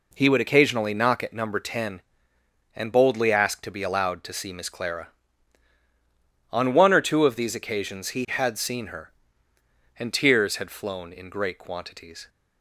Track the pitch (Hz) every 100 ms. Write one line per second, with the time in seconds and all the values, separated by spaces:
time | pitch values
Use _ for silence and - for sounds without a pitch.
0 | _ - 135 131 113 143 143 120 107 107
1 | 120 120 - 110 110 101 - 117 110 92
2 | _ _ _ _ _ _ _ - 113 120
3 | 131 110 113 104 101 - - 98 98 95
4 | 95 90 - 90 101 90 87 - 90 85
5 | 85 _ _ _ _ _ _ _ _ _
6 | _ _ _ _ _ 117 127 131 190 180
7 | - 156 147 117 117 107 - 107 95 98
8 | 92 127 123 - 131 107 - 123 98 85
9 | 80 _ _ _ _ _ _ _ _ _
10 | 120 - 143 120 101 - 98 - 104 92
11 | 85 87 92 98 98 85 - 87 - -
12 | 87 82 - _ _ _